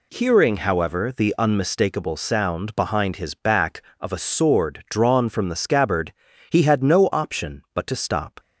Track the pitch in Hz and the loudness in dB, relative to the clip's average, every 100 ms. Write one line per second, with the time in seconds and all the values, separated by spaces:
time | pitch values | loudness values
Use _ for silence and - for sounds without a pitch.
0 | _ - 247 226 139 98 95 90 82 87 | _ -4 4 6 6 2 0 0 0 -2
1 | 113 127 104 - 110 104 92 - 101 104 | -4 -2 -2 0 0 0 -2 -2 -2 0
2 | 85 80 - 110 95 85 104 - 90 107 | -6 -8 -4 -2 -2 -4 -6 -4 -2 -2
3 | 98 87 80 - 110 104 82 - _ _ | -2 -6 -10 -6 0 0 0 -6 _ _
4 | 90 90 - - 160 117 78 71 - 107 | -8 -8 -6 0 2 2 0 -6 -8 0
5 | 120 131 120 - 95 82 - 143 127 82 | 2 2 0 -2 -4 -4 -2 0 2 0
6 | 80 _ _ _ _ 165 147 143 135 180 | -4 _ _ _ _ 2 4 4 4 4
7 | 196 156 156 - 76 71 _ - - 127 | 4 0 -4 -8 -10 -12 _ -8 -6 -8
8 | - 87 76 - _ _ | -4 -4 -6 -18 _ _